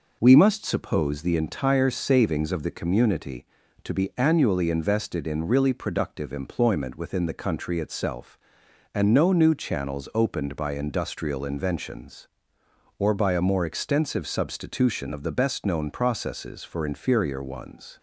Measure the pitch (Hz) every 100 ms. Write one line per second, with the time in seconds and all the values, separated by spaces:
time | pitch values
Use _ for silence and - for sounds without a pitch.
0 | _ _ 120 135 208 - - - - 98
1 | 73 73 85 82 78 - 135 135 131 -
2 | - 131 98 76 78 87 78 - 85 101
3 | 120 82 71 62 _ _ _ _ - 92
4 | 95 - 135 165 120 90 85 82 80 104
5 | - 87 76 78 82 131 135 127 104 87
6 | 95 - 71 67 67 - 120 87 65 69
7 | 82 95 85 80 98 80 - 85 76 -
8 | 85 62 - _ _ _ _ _ _ 107
9 | 101 123 175 180 160 156 - 73 69 69
10 | 65 110 113 90 71 71 73 71 73 87
11 | 82 - 78 69 69 71 92 87 - 57
12 | 65 - - _ _ _ _ _ _ _
13 | 101 101 98 90 92 95 82 - - 143
14 | 151 104 78 - 82 - - - 123 -
15 | 67 76 80 78 135 - 101 82 76 -
16 | 123 113 - 60 60 50 - 87 76 71
17 | - 117 80 67 67 65 50 - - -